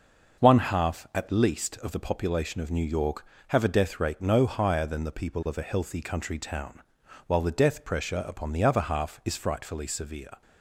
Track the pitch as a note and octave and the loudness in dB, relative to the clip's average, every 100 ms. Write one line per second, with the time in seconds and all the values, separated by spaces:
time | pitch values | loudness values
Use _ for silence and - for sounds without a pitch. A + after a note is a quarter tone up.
0 | _ _ _ _ B2+ B2+ - F#2 E2+ - | _ _ _ _ 8 8 6 0 0 -2
1 | - F#2+ - G2 A2+ D2 - - G#2+ - | -4 -6 0 2 2 2 -8 -8 -6 -6
2 | - - F2+ E2+ D#2+ - D#2 E2+ D#2+ D#2+ | -4 -2 0 0 -2 -6 -2 -2 0 0
3 | D2 - - - - C3 A2 G2+ F#2+ - | 0 -2 -14 -20 0 2 4 2 2 0
4 | D#2+ D#2 F#2 A2+ C3 - G2+ D#2+ D#2 D#2 | -4 -2 2 4 2 0 0 0 -2 -4
5 | D#2 - F2 E2+ E2 D#2 D#2+ G2 F2 E2+ | -4 -4 -6 -4 -4 -6 -4 -4 -4 -8
6 | - F2 - D#2 - D2+ C2 - _ _ | -6 -6 -4 -8 -6 -8 -8 -16 _ _
7 | _ - - F2 E2+ D#2+ D3 - - D#2 | _ -20 0 2 2 4 2 2 -6 -4
8 | - F2+ - - D#2 D#2+ A#2 A2+ D#2+ D2+ | -2 -6 -6 -8 -4 2 2 2 0 -2
9 | D2+ - - - - D2+ - D#2+ C#2+ - | -2 -6 -6 -4 -4 -4 -6 -8 -6 -8
10 | D2 D2+ C2 - _ _ | -8 -10 -14 -20 _ _